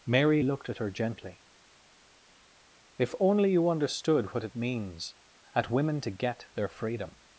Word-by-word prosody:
Mary 145 Hz, +5 st, +5 dB
looked 140 Hz, 0 st, 0 dB
at -, -, -5 dB
her 105 Hz, -4 st, -3 dB
gently." 115 Hz, +3 st, -6 dB, 1.5 s
If 125 Hz, -1 st, 0 dB
only 200 Hz, 0 st, +5 dB
you 175 Hz, -2 st, +5 dB
understood 155 Hz, -1 st, +1 dB
what 120 Hz, -3 st, -3 dB
it 110 Hz, -, -10 dB
means 105 Hz, -9 st, -5 dB, 0.4 s
at -, -, +1 dB
women 145 Hz, +4 st, +1 dB
to 115 Hz, -, -4 dB
get 120 Hz, +4 st, -4 dB
their 100 Hz, -, -2 dB
freedom." 115 Hz, -1 st, -6 dB
125 Hz, 145 wpm, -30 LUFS, 110-150 Hz, 1.5 s, Mary